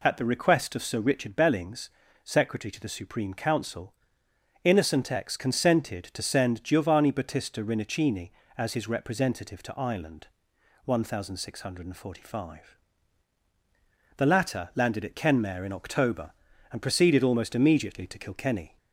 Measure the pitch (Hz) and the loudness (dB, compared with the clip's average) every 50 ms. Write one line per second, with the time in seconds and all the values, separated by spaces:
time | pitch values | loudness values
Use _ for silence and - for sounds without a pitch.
0 | - 143 117 - 120 117 123 - - - 175 139 - - - 117 - - - 117 | 2 0 0 2 -2 -2 -2 2 6 4 4 4 4 -6 -8 -8 -6 -4 -4 0
1 | 104 135 135 - - 110 101 - 160 170 123 92 85 90 110 - - - _ _ | 2 0 0 0 -4 -8 2 4 4 4 4 0 -4 -8 -12 -14 -14 -16 _ _
2 | _ _ _ _ _ - - 151 135 - - 117 - 104 - - - 107 - - | _ _ _ _ _ 2 2 2 2 2 -4 -10 -8 -10 -10 -10 -10 -10 -10 -10
3 | 98 - - 117 104 95 95 - - 151 156 147 71 - - - 90 101 _ _ | -12 -8 -6 -4 -4 -4 -6 -4 0 0 0 0 -2 -6 -12 -12 -14 -14 _ _
4 | _ _ _ _ _ _ _ _ _ _ _ _ _ 175 185 202 175 - - 139 | _ _ _ _ _ _ _ _ _ _ _ _ _ 4 6 6 4 4 0 0
5 | 123 - 131 101 - - - - - 131 123 - - 175 165 165 139 - 101 87 | 0 0 -6 -6 -6 -8 -10 -4 -2 -2 -2 4 6 6 6 6 2 -2 -10 -10
6 | - - _ - - - - 139 127 120 117 110 - - 147 160 147 165 156 151 | -10 -12 _ -8 -6 0 2 2 2 2 0 -2 0 2 2 2 4 4 4 6
7 | 147 143 135 139 127 - - 135 - - - - 107 104 117 110 104 - - - | 6 4 2 0 -4 -2 -4 -6 -6 -4 -8 -6 -4 -2 -2 -2 -2 -4 -2 0
8 | 156 143 107 92 85 - _ _ _ _ _ - 117 110 - 123 104 110 113 - | 2 2 0 0 -6 -12 _ _ _ _ _ -6 -4 -4 -4 -6 -4 -4 -4 -4
9 | - - 117 - 135 131 117 - - - 98 - - - - - 135 123 113 92 | -4 -6 -2 0 0 0 0 -2 -8 -14 -14 -14 -12 -12 -8 -6 -4 -4 -4 -6
10 | 80 78 80 78 - _ _ _ _ _ _ _ _ _ _ _ _ - 127 117 | -8 -10 -14 -18 -20 _ _ _ _ _ _ _ _ _ _ _ _ -2 0 0
11 | 110 - 120 104 98 - 95 90 - - - - - 98 90 92 87 90 90 - | 0 -2 -6 -6 -6 -8 -8 -10 -10 -12 -12 -12 -12 -12 -10 -10 -12 -12 -12 -12
12 | - 101 90 - - - - 110 90 82 76 80 - - _ _ _ _ _ _ | -12 -12 -14 -14 -14 -10 -8 -8 -8 -8 -12 -16 -20 -20 _ _ _ _ _ _
13 | _ _ _ _ _ _ _ _ _ _ _ _ _ _ _ _ _ _ _ _ | _ _ _ _ _ _ _ _ _ _ _ _ _ _ _ _ _ _ _ _
14 | _ _ _ - 139 139 180 190 170 - - 95 87 - _ - 123 120 104 107 | _ _ _ 0 2 4 4 4 2 0 -6 -8 -8 -6 _ 0 0 0 0 -2
15 | 104 - _ - - 156 139 123 107 98 92 90 95 98 98 90 - - - 151 | -6 -8 _ -2 2 2 2 2 2 -2 -4 -6 -6 -6 -8 -8 -10 -4 0 0
16 | 131 120 110 - 76 - _ _ _ _ _ _ _ _ - 107 - 135 - - | 2 2 0 -4 -8 -14 _ _ _ _ _ _ _ _ -12 -6 -4 -2 2 4
17 | 180 175 147 131 127 127 123 117 113 - - 120 135 156 160 139 - 95 - - | 6 6 6 6 4 4 2 0 -2 -2 0 4 4 6 4 4 2 -4 -8 -10
18 | 92 - - - - 104 92 - - 135 120 95 78 - _ _ _ _ | -12 -12 -14 -14 -12 -12 -12 -6 -4 -4 -4 -4 -6 -14 _ _ _ _